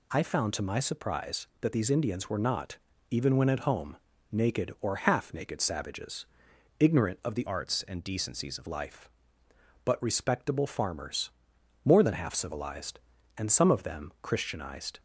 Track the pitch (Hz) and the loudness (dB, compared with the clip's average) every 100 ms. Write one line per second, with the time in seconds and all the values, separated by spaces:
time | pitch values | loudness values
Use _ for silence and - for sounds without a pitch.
0 | _ 139 170 160 110 - 95 110 139 156 | _ -2 0 0 0 0 -2 0 -2 -4
1 | 107 78 - - - _ 113 113 110 143 | -2 -4 -4 -8 -10 _ -2 0 2 2
2 | 139 92 - 107 117 104 69 - _ _ | 2 -2 -4 0 0 -2 -6 -14 _ _
3 | _ 117 135 131 135 131 - 107 71 - | _ 2 4 4 4 2 0 -2 -4 -12
4 | _ _ _ 107 117 113 92 - 104 95 | _ _ _ 0 2 0 -4 -4 -4 2
5 | - 143 - 80 - 78 - 80 - - | 2 2 -2 -12 -10 -4 -2 -2 -6 -12
6 | - - - _ _ _ _ _ 156 156 | -12 -12 -14 _ _ _ _ _ 6 6
7 | 98 95 120 110 113 92 - - - 90 | 2 -2 -6 -4 -4 -6 -4 -4 -4 -8
8 | 95 95 - 64 69 65 - 76 73 - | -4 -4 -4 -6 -8 -10 -8 -8 -8 -12
9 | - _ _ _ _ _ _ _ - 123 | -20 _ _ _ _ _ _ _ -2 0
10 | 120 - - 123 - 135 139 - 101 78 | 0 0 0 0 -2 -2 -2 -2 -2 -4
11 | 69 - - _ _ _ _ _ 131 185 | -8 -6 -8 _ _ _ _ _ 6 8
12 | 151 85 85 - 85 76 73 71 - - | 6 0 -4 -4 -4 -6 -8 -8 -12 -14
13 | _ _ _ - 107 - 175 127 - 80 | _ _ _ -6 2 6 6 6 0 -8
14 | 73 _ - 113 - 80 69 69 - - | -12 _ -4 -2 -2 -8 -10 -8 -12 -12